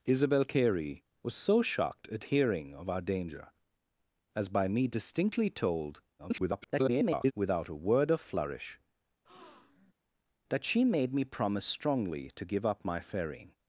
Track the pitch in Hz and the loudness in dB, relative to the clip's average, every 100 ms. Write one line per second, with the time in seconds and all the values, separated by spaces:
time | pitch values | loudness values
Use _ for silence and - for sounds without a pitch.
0 | - 131 139 139 135 139 120 90 73 69 | 2 2 4 2 2 2 4 2 -2 -8
1 | _ _ 120 - - 220 233 - 82 - | _ _ -6 -2 4 4 2 0 -2 -4
2 | - 110 - 143 131 87 69 71 90 92 | -10 -10 0 2 2 0 -4 -8 -6 -4
3 | 90 95 87 73 - _ _ _ _ _ | -2 -2 -2 -8 -16 _ _ _ _ _
4 | _ _ _ - 95 98 95 110 127 113 | _ _ _ -4 0 0 2 0 0 2
5 | - - 202 - 214 - 98 82 73 76 | 0 2 0 0 -2 0 0 0 -4 -10
6 | _ _ 92 - 90 98 - 143 131 123 | _ _ -8 -2 0 -2 -2 0 2 2
7 | 202 - 131 107 98 87 80 76 87 123 | 2 2 0 0 0 0 -2 -6 2 2
8 | 147 160 - 92 73 67 - - _ _ | 4 0 -2 -4 -4 -6 -12 -16 _ _
9 | _ _ _ - - - _ _ _ _ | _ _ _ -20 -20 -20 _ _ _ _
10 | _ _ _ _ _ 135 - 226 254 170 | _ _ _ _ _ -4 0 2 4 4
11 | 127 135 131 - 104 101 - - 151 135 | 2 0 -2 0 0 2 -2 -2 0 0
12 | 95 78 67 - 92 101 107 101 - 85 | 0 -4 -8 -10 -4 0 0 -2 -4 -4
13 | - 101 80 64 - _ | -4 -4 -4 -8 -16 _